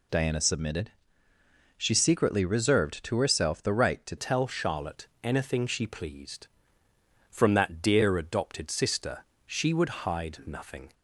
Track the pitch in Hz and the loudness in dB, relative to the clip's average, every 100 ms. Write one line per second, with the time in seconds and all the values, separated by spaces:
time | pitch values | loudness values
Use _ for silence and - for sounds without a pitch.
0 | _ 85 80 78 - 78 78 80 110 _ | _ 0 2 2 0 0 -2 -4 -6 _
1 | _ _ _ _ _ _ _ _ - 113 | _ _ _ _ _ _ _ _ 0 2
2 | - 165 131 104 87 113 117 131 73 - | 4 4 2 2 0 2 4 4 2 -4
3 | - 113 135 - 82 80 107 104 117 73 | -4 0 0 2 0 0 -2 2 2 0
4 | - - - 127 131 - - 76 73 - | -8 -10 -2 0 0 -2 -2 -2 -6 -12
5 | - _ 117 135 131 127 120 - 110 - | -20 _ -2 -2 0 -2 -2 -4 -6 -6
6 | 80 69 69 - - _ _ _ _ _ | -10 -10 -16 -16 -18 _ _ _ _ _
7 | _ _ _ - 110 101 95 80 107 104 | _ _ _ 4 6 6 2 0 4 4
8 | 101 90 78 104 - - 76 - - - | 4 2 0 -4 -4 -10 -8 -4 -2 -2
9 | - 65 _ _ - - 156 165 170 - | -8 -12 _ _ -10 -2 0 0 -2 -2
10 | 98 85 82 78 - 71 - 67 71 _ | -4 -4 -6 -10 -12 -12 -12 -16 -16 _